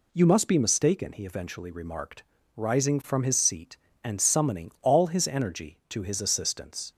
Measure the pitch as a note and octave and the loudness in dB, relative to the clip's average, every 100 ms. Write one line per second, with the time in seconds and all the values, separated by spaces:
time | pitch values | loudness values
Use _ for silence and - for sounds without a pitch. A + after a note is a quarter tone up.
0 | _ E3 E3+ G#3 - F3 A2+ - D3 F#3+ | _ 4 6 6 4 2 2 2 2 2
1 | D#2 - F#2+ F#2+ F2+ - F2 E2+ E2 D#2+ | -6 -8 -8 -8 -8 -10 -12 -10 -8 -10
2 | D2 - _ _ _ - A2 B2+ C#3 C#3+ | -10 -16 _ _ _ -6 0 2 2 -2
3 | - C3+ B2+ B2+ - E2 E2 - _ _ | 0 0 0 0 0 -2 -14 -20 _ _
4 | A#2+ G2+ - D#3 D3+ F#2 E2 _ B2+ D3+ | -8 0 2 2 0 -2 -10 _ 4 4
5 | F3 F3+ E3 C3+ A2 E2 D#2 _ _ A2+ | 4 0 -2 -2 -4 -6 -14 _ _ -8
6 | F#2 F#2+ G2+ - E2 - C#2 - - | -6 -4 -2 -2 -4 -8 -12 -12 -12